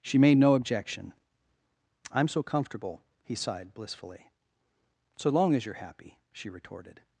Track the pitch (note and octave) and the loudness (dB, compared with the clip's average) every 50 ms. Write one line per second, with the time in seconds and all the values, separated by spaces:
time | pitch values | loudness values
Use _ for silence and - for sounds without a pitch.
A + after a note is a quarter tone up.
0 | _ - - C3 C#3 D3 C#3+ C3+ C#3 C#3 C#3 C3 A#2+ - A#2+ G#2 - - - G2+ | _ 2 4 6 6 8 8 6 6 6 6 4 2 -2 -4 -4 -4 -8 -12 -12
1 | G2 - - _ _ _ _ _ _ _ _ _ _ _ _ _ _ _ _ _ | -12 -14 -16 _ _ _ _ _ _ _ _ _ _ _ _ _ _ _ _ _
2 | _ - - C3 D3 D#3+ - D#3+ C#3+ - - D3 C3+ - - G#2+ - F#2+ E2 - | _ -4 -2 0 0 0 0 -4 -4 0 -2 -2 -2 -2 -8 -10 -10 -10 -10 -12
3 | _ _ _ _ _ - A#2+ - - A#2+ G2 F2+ F#2 F#2 _ A2 A2 - - - | _ _ _ _ _ -10 -8 -6 -6 -6 -6 -8 -10 -14 _ -14 -12 -12 -12 -14
4 | - F2+ F2+ - - _ _ _ _ _ _ _ _ _ _ _ _ _ _ _ | -14 -16 -16 -18 -20 _ _ _ _ _ _ _ _ _ _ _ _ _ _ _
5 | _ _ _ - - D3+ C#3 E3 F#3+ F3+ D3 B2+ G#2 A2 F#2+ - - E2+ - - | _ _ _ -2 -2 0 2 4 4 4 2 0 0 -6 -10 -12 -12 -14 -14 -18
6 | - - _ _ _ _ _ - - G#2+ F#2 F2+ - - G2+ F#2 F2 - - - | -20 -20 _ _ _ _ _ -14 -14 -14 -14 -14 -16 -14 -16 -16 -16 -18 -20 -20
7 | _ _ _ _ | _ _ _ _